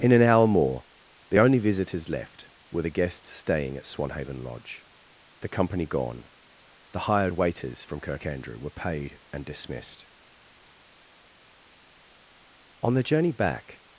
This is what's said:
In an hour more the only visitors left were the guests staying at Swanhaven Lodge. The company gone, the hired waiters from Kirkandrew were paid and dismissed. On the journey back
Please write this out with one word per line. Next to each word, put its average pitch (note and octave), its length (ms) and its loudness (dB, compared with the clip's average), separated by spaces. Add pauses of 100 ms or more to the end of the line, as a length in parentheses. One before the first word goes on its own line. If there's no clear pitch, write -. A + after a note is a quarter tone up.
In B2 100 6
an A#2+ 120 10
hour A2+ 240 8
more C#2+ 380 2 (440)
the G2 100 6
only B2+ 200 6
visitors F#2+ 500 -2
left C2+ 400 -8 (240)
were E2 100 -2
the D#2+ 160 -4
guests F2+ 300 -2
staying C#2 480 -2
at C#2+ 80 -12
Swanhaven C#2 580 -6
Lodge. A#1+ 440 -14 (560)
The - 80 -8
company F2+ 360 -2
gone, A#1+ 380 -6 (680)
the - 140 -6
hired G2 280 2
waiters E2+ 520 -2
from D2 180 -10
Kirkandrew C2+ 580 -8
were C#2+ 240 -10
paid D2 360 -6 (140)
and C#2+ 100 -8
dismissed. - 640 -10 (2750)
On A#2+ 140 2
the C3 80 2
journey D#3 280 2
back E2 520 -4 (160)